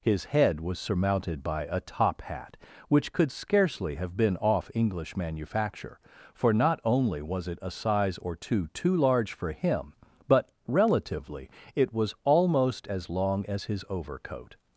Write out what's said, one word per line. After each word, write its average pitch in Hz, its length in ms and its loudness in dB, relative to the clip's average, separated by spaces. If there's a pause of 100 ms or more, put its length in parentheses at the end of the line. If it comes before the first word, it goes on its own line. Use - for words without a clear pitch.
His 104 240 2
head 107 360 2
was 85 180 -4
surmounted 92 640 0
by 78 220 -2
a 85 140 -2
top - 420 0
hat, - 360 -10 (300)
which 143 260 2
could 156 180 2
scarcely 139 640 0
have 87 220 -6
been 104 200 4
off 107 360 0
English 95 440 -2
manufacture, 85 840 -4 (340)
for 117 200 4
not 143 320 4
only 113 360 2
was 87 280 -4
it 85 120 -6
a 92 80 -4
size 101 500 0
or 90 160 -6
two 95 320 -2
too - 280 -2
large 127 380 2
for 82 180 -4
him, 78 420 -2 (360)
but, 131 220 4 (160)
relatively, 101 840 -2 (260)
it 135 160 2
was 110 220 0 (100)
almost 147 640 2
as 95 240 -4
long 98 380 0
as 98 160 -4
his 104 260 -4
overcoat. 71 680 -8 (180)